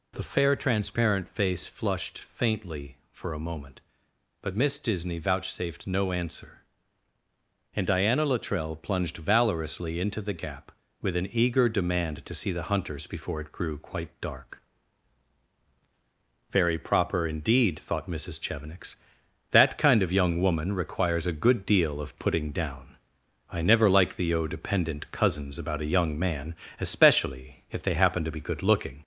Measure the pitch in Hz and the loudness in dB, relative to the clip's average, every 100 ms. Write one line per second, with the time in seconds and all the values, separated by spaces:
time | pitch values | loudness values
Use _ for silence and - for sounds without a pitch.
0 | _ - - - 139 139 139 110 101 - | _ -10 -2 2 2 2 2 0 0 0
1 | 117 98 90 - 98 92 - - 107 92 | 2 2 -2 0 0 0 -6 -4 -2 -2
2 | - - - - 117 107 90 76 71 - | -4 -12 -20 -2 0 0 -4 -8 -8 -14
3 | _ - 90 78 85 80 69 - _ _ | _ -10 -6 -4 -4 -6 -8 -16 _ _
4 | _ _ _ _ 98 95 139 - - 92 | _ _ _ _ -6 -2 -2 -2 -2 -2
5 | 87 85 80 92 - - 87 78 - 92 | -2 -2 0 0 -2 -4 -6 -6 -2 0
6 | 98 90 87 - - - _ _ _ _ | 0 0 -4 -8 -14 -20 _ _ _ _
7 | _ _ _ _ _ _ _ - 92 92 | _ _ _ _ _ _ _ -4 0 2
8 | 101 135 151 120 - 92 78 78 - 95 | 2 0 0 -2 -2 -4 -2 -6 -2 0
9 | 87 - 78 110 120 82 78 - 85 85 | 0 -4 2 4 4 0 -4 -4 -4 -2
10 | 98 110 101 92 78 71 - _ _ _ | -2 -2 -6 -6 -6 -10 -16 _ _ _
11 | 98 87 92 117 123 123 120 101 87 87 | -2 0 0 2 2 4 2 2 2 0
12 | 82 73 - - 104 87 80 101 - 76 | 0 -4 -8 -4 -2 -2 0 -2 -2 -8
13 | - 85 - 78 76 - 85 76 - 85 | -6 -6 -4 -6 -6 -4 -4 -4 -6 -8
14 | 82 _ 78 69 - - _ _ _ _ | -8 _ -8 -8 -14 -20 _ _ _ _
15 | _ _ _ _ _ _ _ _ _ _ | _ _ _ _ _ _ _ _ _ _
16 | _ _ _ _ _ 98 87 82 - 98 | _ _ _ _ _ 2 2 0 2 2
17 | 87 92 82 78 76 127 110 78 - 78 | 2 0 -2 -2 2 4 2 -2 -4 -4
18 | 90 80 - 82 - 73 76 82 - - | -2 -6 -4 -6 -6 -6 -8 -10 -10 -12
19 | _ _ _ _ _ 110 135 - 151 117 | _ _ _ _ _ 6 6 4 4 4
20 | 90 92 90 85 92 80 85 98 82 - | 4 2 2 4 2 2 0 -2 -4 -2
21 | 87 85 87 76 117 120 - 101 80 73 | 0 2 -2 2 2 2 2 2 2 -2
22 | 73 - 101 82 78 73 78 67 65 - | -6 -4 0 0 -2 -2 -4 -6 -16 -20
23 | _ _ _ _ _ 85 85 110 107 98 | _ _ _ _ _ -2 2 6 6 6
24 | 92 - 85 82 80 82 - 98 82 73 | 4 0 0 0 -2 -6 -2 0 0 -4
25 | - - 104 82 71 73 78 73 76 90 | -8 0 0 0 -6 -6 -4 -4 0 2
26 | 80 76 90 73 76 - - - 92 - | 2 0 -2 -2 -6 -10 -16 -4 -4 6
27 | 156 - 76 65 65 - _ 87 - 82 | 6 6 -2 -8 -14 -20 _ -4 -2 2
28 | 92 90 80 76 76 78 98 101 76 67 | 2 2 -2 -4 -4 -2 2 2 0 -10